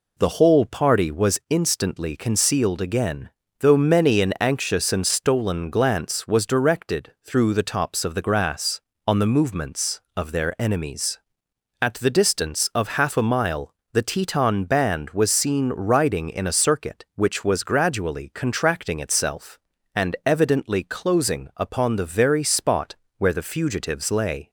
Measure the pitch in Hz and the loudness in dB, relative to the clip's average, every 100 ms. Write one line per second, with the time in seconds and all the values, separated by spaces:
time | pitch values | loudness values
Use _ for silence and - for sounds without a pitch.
0 | _ _ 90 - 165 156 113 - 143 113 | _ _ 0 4 6 6 2 0 2 4
1 | 82 76 104 - _ 165 170 - 95 - | 2 0 0 0 _ 0 0 -2 -4 -4
2 | 82 73 117 107 - 143 110 87 92 117 | -8 -4 -2 0 2 2 0 0 -2 -2
3 | 107 73 65 _ _ _ 139 143 147 165 | -2 -4 -12 _ _ _ 6 6 6 4
4 | 160 104 95 - 123 135 - 92 - 98 | 6 4 2 0 0 0 -2 -2 0 0
5 | 90 - - 131 107 85 82 101 131 95 | -2 0 0 0 0 -4 -2 0 2 0
6 | - - - 110 107 131 139 165 - 80 | -4 -8 0 0 2 2 2 0 -4 -6
7 | - _ - 131 113 104 101 101 85 - | -6 _ -2 2 2 2 0 -2 -4 -4
8 | 90 82 95 104 87 73 - - _ _ | -4 -4 -2 0 0 -4 -6 -6 _ _
9 | - 104 104 135 151 95 71 - - - | -2 2 2 2 0 -4 -8 -6 -8 -8
10 | _ - 80 82 80 - 117 95 76 65 | _ -8 -4 -2 -2 -2 -2 -2 -4 -6
11 | - - _ _ _ _ _ _ 123 - | -8 -8 _ _ _ _ _ _ -4 -2
12 | 127 135 202 - 78 - - - 110 - | 0 2 2 0 -4 -4 -2 -2 -2 -2
13 | 143 - 113 127 101 76 69 _ _ 117 | 0 2 0 0 -2 -4 -8 _ _ -2
14 | 123 190 190 147 123 104 90 139 127 80 | -2 -4 -2 0 0 0 0 0 2 -2
15 | 71 98 107 - 147 143 131 - 98 127 | -4 0 0 2 0 0 -2 -2 2 2
16 | 151 90 80 - 92 - - 151 - - | 2 0 -4 -4 -2 0 0 0 -4 -14
17 | - - 101 - 101 95 - 127 170 120 | -16 -2 0 0 0 0 0 0 0 -2
18 | 85 71 71 - 127 - 160 170 - 78 | -6 -6 -12 -6 -4 0 0 0 -6 -6
19 | 69 - 78 69 - - _ _ _ 104 | -2 -2 -2 -4 -16 -20 _ _ _ -2
20 | 95 - 131 156 151 135 - 101 - - | -2 -2 0 2 2 2 0 -4 -4 -6
21 | 180 175 120 73 67 - 98 - 123 107 | 0 0 0 -4 -8 -6 -6 -2 0 0
22 | 82 92 131 151 147 - - 92 - - | -2 2 2 2 0 -2 0 0 -2 -14
23 | _ _ 95 85 - 160 160 95 82 71 | _ _ 0 0 -4 -4 -2 -2 -6 -6
24 | - 107 104 71 - | -2 -2 -2 -4 -8